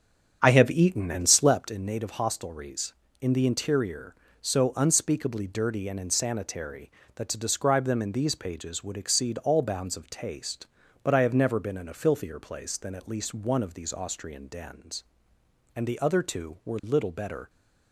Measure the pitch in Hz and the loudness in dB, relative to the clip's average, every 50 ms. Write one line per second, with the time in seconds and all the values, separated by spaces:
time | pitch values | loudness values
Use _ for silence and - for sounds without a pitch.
0 | _ _ _ _ _ _ _ _ - 131 127 135 123 - - 156 175 180 - 104 | _ _ _ _ _ _ _ _ 6 10 10 10 8 8 6 4 4 4 4 0
1 | 95 87 90 92 87 - - - 143 143 123 95 - - 113 98 95 101 107 113 | -4 -2 -2 0 4 4 6 6 8 6 4 4 0 -8 -8 -6 -4 -4 -4 -4
2 | 110 95 - - 117 113 - - - 85 82 76 73 71 67 - - - _ _ | -4 -6 -2 -2 -2 -2 -2 -4 -8 -10 -10 -10 -12 -10 -8 -8 -8 -8 _ _
3 | _ _ _ _ 131 127 127 131 131 127 117 123 - - 151 135 120 92 78 71 | _ _ _ _ 0 2 2 4 2 2 2 0 0 2 2 2 2 0 -4 -10
4 | - - _ _ _ _ _ _ - - - 139 127 127 - 127 139 165 156 - | -12 -16 _ _ _ _ _ _ -6 0 4 4 4 4 4 2 4 4 4 4
5 | - - 151 147 - 131 117 107 101 92 92 110 110 117 113 104 95 98 98 98 | 2 2 0 0 0 -4 -2 -2 -6 -4 -2 -2 -2 0 -2 -2 -4 -4 -6 -6
6 | 92 90 - - 131 117 120 110 95 - - 87 78 73 69 67 - _ _ - | -4 -2 -2 0 0 0 -2 -4 -4 -6 -8 -8 -8 -8 -10 -14 -16 _ _ -20
7 | - - _ - 113 - - 110 113 110 - - - 139 135 135 131 131 127 117 | -20 -20 _ -10 -6 -6 -4 -4 -2 -4 -2 2 2 4 4 4 2 2 0 0
8 | 107 101 98 123 143 156 - - - 95 85 78 - 82 - - - 101 101 101 | 0 -2 -2 -2 -2 -2 -2 -2 -4 -8 -8 -8 -10 -10 -10 -8 -8 -8 -8 -8
9 | 95 - - - 127 120 113 117 - 139 156 160 135 110 98 90 92 95 - - | -2 0 0 0 0 -2 -4 -2 0 2 2 2 2 0 -4 -4 -4 -6 -8 -8
10 | 82 - - - - 104 78 67 - - - _ - _ _ _ _ _ _ _ | -10 -14 -12 -8 -8 -8 -8 -8 -10 -10 -12 _ -14 _ _ _ _ _ _ _
11 | _ 139 135 135 127 120 123 131 135 123 120 107 92 104 95 92 87 80 78 - | _ 2 4 4 4 4 4 4 4 4 2 0 -2 -4 -6 -6 -10 -12 -12 0
12 | - 160 147 - - 80 78 73 - - 82 71 69 - - - - 98 95 92 | 2 2 2 2 -2 -10 -10 -12 -12 -10 -12 -10 -8 -8 -8 -6 -6 -8 -10 -10
13 | - - 110 107 - - - 113 101 117 131 131 107 92 85 92 85 - - - | -8 -6 -6 -6 -6 -6 -8 -4 -2 0 0 0 0 -2 -6 -10 -10 -8 -8 -6
14 | 92 85 - - - 82 76 69 69 69 - 85 80 - 76 73 - 85 - - | -6 -8 -8 -10 -10 -12 -12 -12 -14 -12 -10 -10 -10 -12 -14 -18 -16 -12 -12 -12
15 | _ _ _ _ _ _ _ _ _ _ _ _ _ _ _ 120 120 117 123 - | _ _ _ _ _ _ _ _ _ _ _ _ _ _ _ -4 -4 -4 -2 0
16 | 139 156 180 185 175 - - 92 82 80 78 - _ 107 113 107 - 110 135 151 | 0 2 2 2 0 0 -6 -6 -8 -8 -12 -12 _ -6 -6 -6 -2 0 0 0
17 | 120 92 85 - 104 92 82 64 64 _ _ _ _ _ _ _ _ _ | 0 0 -4 -6 -6 -6 -8 -10 -12 _ _ _ _ _ _ _ _ _